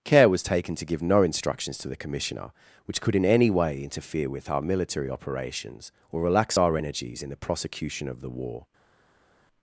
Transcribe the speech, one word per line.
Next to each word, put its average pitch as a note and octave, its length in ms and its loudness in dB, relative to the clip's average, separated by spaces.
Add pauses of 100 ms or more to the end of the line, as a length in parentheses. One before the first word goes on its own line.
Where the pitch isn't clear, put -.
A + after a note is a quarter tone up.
Care C#3 260 8
was F#2 140 2
taken F2 340 -2
to D#2+ 100 -10
give D#2 160 -4
no F#2+ 220 6
instructions D2 560 -2
to - 100 -10
the C2+ 60 -6
commissioner C2+ 560 -8 (340)
which - 160 -6
could G#2 140 0
in F#2+ 100 4
any A#2 240 8
way D#2+ 340 0
interfere C#2+ 460 -6
with C#2 200 -10
our C#2+ 120 0
military D#2+ 480 -2
operations C2 840 -10 (180)
or E2 120 -4
relax F#2 360 2
our F2 220 4
energies C#2+ 480 -6
in C#2 60 -10
the C#2 80 -10
prosecution - 720 -6
of B1 120 -10
the C2 80 -10
war. B1 380 -10 (960)